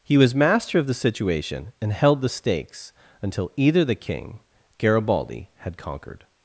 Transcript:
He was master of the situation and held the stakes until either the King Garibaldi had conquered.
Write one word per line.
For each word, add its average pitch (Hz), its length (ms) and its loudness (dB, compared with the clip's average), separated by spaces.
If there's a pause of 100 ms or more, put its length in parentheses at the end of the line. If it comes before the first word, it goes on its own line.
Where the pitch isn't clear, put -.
He 143 140 2
was 127 160 6
master 170 460 2
of 143 80 -2
the 131 60 -2
situation 87 880 -4
and 107 120 -2
held 143 280 2
the 127 80 -2
stakes - 640 -6 (300)
until 95 340 -4
either 156 300 4
the 120 100 0
King - 460 -8 (380)
Garibaldi 104 760 0
had 87 200 -10
conquered. - 500 -14 (180)